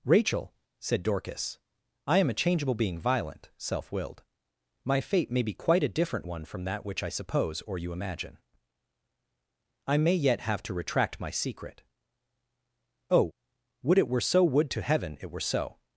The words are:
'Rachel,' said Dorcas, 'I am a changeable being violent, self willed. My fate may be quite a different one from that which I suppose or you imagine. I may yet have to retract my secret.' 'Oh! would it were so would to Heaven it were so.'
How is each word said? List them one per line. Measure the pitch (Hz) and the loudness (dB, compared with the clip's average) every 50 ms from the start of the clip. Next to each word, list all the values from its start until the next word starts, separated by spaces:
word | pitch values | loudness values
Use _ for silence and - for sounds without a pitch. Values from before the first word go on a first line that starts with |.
| _ | _
'Rachel,' | 120 156 220 220 - - 92 - - _ _ _ _ _ _ | 6 4 4 6 2 -2 -2 -4 -6 _ _ _ _ _ _
said | - - 120 98 87 | -2 -2 -2 0 2
Dorcas, | 107 104 92 - - - - - - - _ _ _ _ _ _ _ _ _ _ | 0 0 0 -4 -6 -8 -6 -8 -8 -8 _ _ _ _ _ _ _ _ _ _
'I | - 156 | 2 2
am | 190 185 139 | 4 4 2
a | 110 | 0
changeable | - - 175 180 156 143 131 123 | 0 2 2 2 2 2 0 2
being | 110 113 98 87 | 2 0 0 0
violent, | 82 85 123 131 123 87 73 - - - - _ | -2 -2 0 0 0 -2 -6 -10 -14 -20 -20 _
self | _ - - 101 76 - - | _ -6 -4 -4 -4 -4 -4
willed. | 101 95 85 64 - - _ _ _ _ _ _ _ _ _ _ _ _ _ | -6 -4 -4 -6 -10 -14 _ _ _ _ _ _ _ _ _ _ _ _ _
My | 127 139 139 | 0 0 0
fate | 135 - - 185 143 - | 0 0 0 0 0 0
may | 120 123 120 | 0 0 0
be | 107 - | -2 -4
quite | - - - 165 185 165 | -2 2 2 2 4 2
a | 117 90 | 0 0
different | 156 170 - - 107 - | -2 -2 -2 -2 -6 -4
one | 87 87 82 85 | -6 -6 -6 -8
from | - - 95 90 | -8 -8 -6 -4
that | 92 98 107 104 | -4 -4 -4 -6
which | 101 95 - | -6 -6 -4
I | - 85 | -6 -6
suppose | - - 95 - - 147 107 80 78 - | -6 -6 -8 -2 -2 -2 0 -2 -4 -6
or | - - 98 87 | -6 -6 -6 -4
you | 85 87 | -4 -4
imagine. | 85 87 98 98 87 85 - - - _ _ _ _ _ _ _ _ _ _ _ _ _ _ _ _ _ _ _ _ _ _ _ _ _ _ _ _ _ _ - | -4 -4 -6 -6 -6 -8 -10 -12 -14 _ _ _ _ _ _ _ _ _ _ _ _ _ _ _ _ _ _ _ _ _ _ _ _ _ _ _ _ _ _ 0
I | 143 151 | 2 4
may | 151 165 185 | 4 4 2
yet | 175 139 135 120 - | 4 4 2 2 2
have | - 113 107 95 - | 0 -2 -2 -2 -2
to | - 98 | -4 -4
retract | 87 85 - - 135 113 - - - | -4 -4 -2 2 0 0 0 -2 -8
my | 87 78 | -8 -6
secret.' | - - - - - - - - - - _ _ _ _ _ _ _ _ _ _ _ _ _ _ _ _ _ _ _ _ _ _ _ _ _ _ | -4 -4 -6 -6 -6 -8 -12 -14 -14 -18 _ _ _ _ _ _ _ _ _ _ _ _ _ _ _ _ _ _ _ _ _ _ _ _ _ _
'Oh! | 180 160 101 82 - _ _ _ _ _ _ _ _ _ | 4 4 4 4 -2 _ _ _ _ _ _ _ _ _
would | - 135 185 190 | 0 4 4 4
it | 156 - | 4 2
were | 123 123 | 0 -2
so | - - - 185 185 | 0 4 4 4 4
would | 160 123 143 160 135 | 6 4 2 2 2
to | - 113 | -2 -4
Heaven | - - 156 147 98 80 76 - | 0 0 0 0 0 -4 -6 -8
it | - 85 | -10 -8
were | 76 82 - | -6 -6 -4
so.' | - - 107 73 - - _ _ _ _ | -2 -2 -2 -2 -4 -8 _ _ _ _